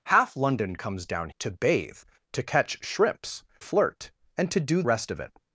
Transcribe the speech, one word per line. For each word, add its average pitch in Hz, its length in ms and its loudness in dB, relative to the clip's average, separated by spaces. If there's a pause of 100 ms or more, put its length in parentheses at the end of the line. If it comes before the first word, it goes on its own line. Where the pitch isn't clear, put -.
Half 170 300 4
London 120 400 0
comes 92 320 -6
down 85 240 -4 (120)
to 120 100 -4
bathe, 101 480 0 (340)
to 135 100 -2
catch - 420 0
shrimps, - 600 -2 (140)
flirt, - 540 -2 (260)
and 180 140 0
to 196 80 2
do 160 220 2
rest 113 280 0
of 80 80 -4
it. 64 140 -10 (220)